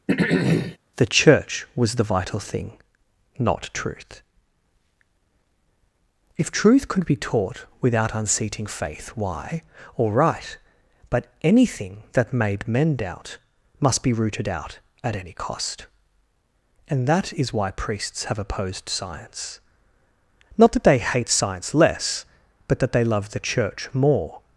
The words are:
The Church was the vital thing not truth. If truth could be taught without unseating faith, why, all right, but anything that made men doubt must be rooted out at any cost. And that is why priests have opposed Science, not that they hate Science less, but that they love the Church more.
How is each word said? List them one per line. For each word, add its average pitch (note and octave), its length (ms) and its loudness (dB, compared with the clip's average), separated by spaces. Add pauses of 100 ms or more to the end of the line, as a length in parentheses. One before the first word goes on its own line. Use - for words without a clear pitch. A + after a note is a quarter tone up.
(960)
The D#3 100 4
Church - 680 4
was A#2+ 220 0
the A2+ 80 2
vital G2 340 -2
thing G2 380 -8 (600)
not A2+ 360 -2
truth. - 500 -10 (2250)
If - 160 -2
truth B3 340 6
could F3+ 180 -2
be C#3+ 120 0
taught - 480 -4 (160)
without A2 340 0
unseating G#2+ 520 -4
faith, - 500 -8
why, G2+ 460 -6 (340)
all A2 160 0
right, C#3 440 0 (540)
but - 220 -2 (100)
anything D3+ 680 2
that B2 200 2
made G#2+ 360 0
men C#3 260 2
doubt F#2 440 -8 (420)
must C3 240 0
be B2+ 80 4
rooted A2 340 -2
out E2+ 320 -8 (240)
at A2+ 140 -4
any F#2 160 -12
cost. - 540 -8 (1000)
And C3 220 0
that F3 260 0
is B2+ 220 -2
why G2 160 0
priests - 540 -8
have G#2+ 140 -4
opposed G2 520 -6
Science, - 680 -10 (1000)
not A3+ 140 10
that - 120 -2
they C#3+ 140 8
hate - 320 -2
Science F#2+ 420 -2
less, - 540 2 (420)
but - 120 2
that B2+ 120 0
they A#2+ 120 2
love G#2 260 0
the G2+ 100 -6
Church - 540 -4
more. C3 480 0 (140)